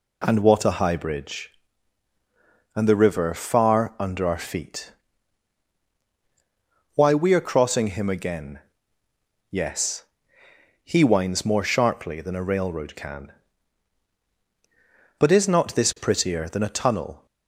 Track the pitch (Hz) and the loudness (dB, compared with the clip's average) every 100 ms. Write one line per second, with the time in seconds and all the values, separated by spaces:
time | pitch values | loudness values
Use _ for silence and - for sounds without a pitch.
0 | _ _ - 110 107 104 107 87 92 85 | _ _ 0 4 6 6 2 0 -2 -2
1 | 80 73 71 - - _ _ _ _ _ | -4 -8 -8 -14 -14 _ _ _ _ _
2 | _ _ _ _ _ _ _ 110 110 104 | _ _ _ _ _ _ _ -2 2 6
3 | 107 90 85 85 - 120 113 110 113 - | 4 4 -4 -4 -2 2 4 2 0 -6
4 | 98 92 90 85 - 90 73 - - _ | -6 -2 -2 -4 -6 -10 -10 -16 -16 _
5 | _ _ _ _ _ _ _ _ _ _ | _ _ _ _ _ _ _ _ _ _
6 | _ _ _ _ _ _ _ _ _ - | _ _ _ _ _ _ _ _ _ 2
7 | 147 151 180 180 - 131 123 123 110 95 | 4 4 2 2 2 2 2 0 -2 -4
8 | 101 92 90 85 71 71 _ _ _ _ | -4 -4 -6 -8 -10 -18 _ _ _ _
9 | _ _ _ _ _ 95 78 - - - | _ _ _ _ _ -6 -6 -6 -8 -8
10 | _ _ _ _ - _ _ _ - 170 | _ _ _ _ -20 _ _ _ -2 2
11 | 139 101 92 92 107 107 98 - 117 - | 4 4 2 -4 -2 -2 0 0 0 -2
12 | - 80 82 92 92 98 92 80 73 - | -10 -10 -8 -6 -4 -4 -4 -6 -10 -14
13 | 76 71 69 _ _ _ _ _ _ _ | -14 -14 -16 _ _ _ _ _ _ _
14 | _ _ _ _ _ _ _ _ _ _ | _ _ _ _ _ _ _ _ _ _
15 | _ _ 147 196 196 175 - - 117 - | _ _ 4 4 4 0 0 0 -2 -2
16 | - 98 92 85 80 101 104 - 135 101 | -2 -2 -2 -4 -4 -4 -4 -2 -2 -2
17 | 71 73 _ _ | -6 -14 _ _